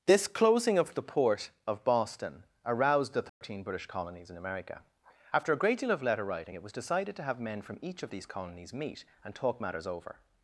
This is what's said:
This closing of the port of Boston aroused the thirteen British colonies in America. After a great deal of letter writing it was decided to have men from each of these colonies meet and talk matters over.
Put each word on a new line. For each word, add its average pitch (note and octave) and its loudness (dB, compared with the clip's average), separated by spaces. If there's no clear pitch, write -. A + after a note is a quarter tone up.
This G3 8
closing A3+ 6
of - 0
the C3 -2
port A#2 2
of G#2+ -2
Boston G#2+ 0
aroused C3+ 2
the B2 2
thirteen - -12
British F#2+ -6
colonies F2 -8
in F2 -12
America. F#2 -8
After D#3 2
a D3 4
great A3+ 2
deal B3 -2
of E3 0
letter A2 2
writing F2+ -4
it F2 -10
was G2+ -12
decided F#3+ -4
to F3 -10
have C3 -4
men G#2+ -4
from G#2 -10
each F3+ -8
of C3 -8
these F#2+ -10
colonies F2 -10
meet C3+ -8
and G#2+ -12
talk A#2+ -2
matters F2 -4
over. F2 -8